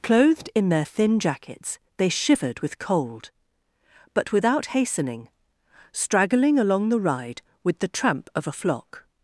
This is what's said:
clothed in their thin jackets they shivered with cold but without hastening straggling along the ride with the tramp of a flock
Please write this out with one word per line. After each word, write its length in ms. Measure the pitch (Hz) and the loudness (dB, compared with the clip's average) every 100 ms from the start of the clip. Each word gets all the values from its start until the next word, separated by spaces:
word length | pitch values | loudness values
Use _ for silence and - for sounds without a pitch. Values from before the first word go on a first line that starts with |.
clothed 480 | - 226 294 320 - | 4 4 4 2 -2
in 140 | 220 196 | 0 2
their 160 | 160 | 0
thin 340 | 151 - 214 220 | 0 0 2 2
jackets 580 | 170 139 - - - - _ - | 0 -4 -12 -14 -12 -12 _ -2
they 120 | 185 | 0
shivered 520 | - - 294 131 120 | 0 2 2 2 -4
with 180 | 151 - | -8 -8
cold 540 | - 180 123 113 - _ _ _ _ _ _ - _ | 0 0 0 -8 -18 _ _ _ _ _ _ -20 _
but 180 | - - | -4 0
without 360 | 208 226 285 - | 0 2 0 -2
hastening 600 | 262 247 - 135 117 117 _ _ _ _ - - | -2 0 -2 -4 -6 -16 _ _ _ _ -20 -16
straggling 680 | - - 202 190 247 285 294 | -8 0 2 2 2 4 2
along 300 | 202 196 214 | 2 0 0
the 140 | 233 | 0
ride 400 | 185 127 120 120 _ _ | 0 -2 -6 -14 _ _
with 160 | 180 170 | -4 -2
the 100 | 185 | -6
tramp 400 | - - 139 - | -2 -2 -2 -4
of 140 | - 156 | -8 -8
a 60 | |
flock 560 | - 170 120 _ - _ _ | -6 -4 -4 _ -20 _ _